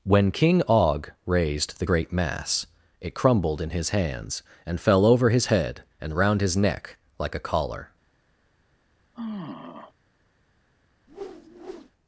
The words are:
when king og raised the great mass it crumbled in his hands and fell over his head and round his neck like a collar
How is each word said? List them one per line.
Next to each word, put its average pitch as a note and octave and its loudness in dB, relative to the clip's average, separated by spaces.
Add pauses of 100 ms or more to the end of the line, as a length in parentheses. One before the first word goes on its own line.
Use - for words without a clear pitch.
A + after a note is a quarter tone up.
when G2 4
king E3+ 2
og E2+ 2 (160)
raised E2 0
the - -4
great E2+ 0
mass - -4 (340)
it E2+ -10
crumbled E2 2
in D#2 -6
his E2 -4
hands C#2 -4 (220)
and F2 -4
fell G2 4
over A#2+ 4
his A#2+ 2
head D#2 0 (180)
and D#2 -8
round G2+ 2
his F#2 0
neck - -2 (220)
like D2+ -6
a D2+ -8
collar C2 -4 (4000)